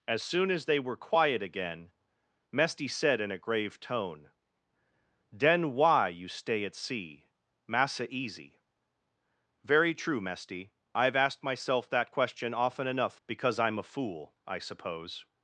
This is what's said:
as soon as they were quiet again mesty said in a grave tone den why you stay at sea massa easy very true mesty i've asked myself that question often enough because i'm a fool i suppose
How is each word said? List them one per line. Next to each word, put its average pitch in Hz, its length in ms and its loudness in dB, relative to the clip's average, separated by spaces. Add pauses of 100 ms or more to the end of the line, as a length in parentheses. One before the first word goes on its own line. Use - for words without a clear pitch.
as 113 160 0
soon 185 280 2
as 170 140 0
they 147 140 4
were 127 180 -4
quiet 151 440 2
again 87 500 -6 (600)
mesty 160 360 0
said 131 340 0
in 101 100 -2
a 95 60 -6
grave 107 420 -2
tone 85 500 -6 (1040)
den 156 380 4
why 135 360 6
you 87 180 -8
stay 104 380 -2
at 95 100 -8
sea 82 500 -8 (420)
massa 127 460 0
easy 92 440 -8 (1040)
very 160 300 4
true 156 260 -2
mesty 95 520 -8 (220)
i've 123 220 2
asked 135 280 0
myself 127 460 -2
that 120 220 0
question 120 460 -2
often 123 320 -2
enough 131 380 -2
because 117 340 -2
i'm 110 200 2
a 95 40 -6
fool 87 520 -8 (120)
i 92 120 -6
suppose 85 680 -10 (180)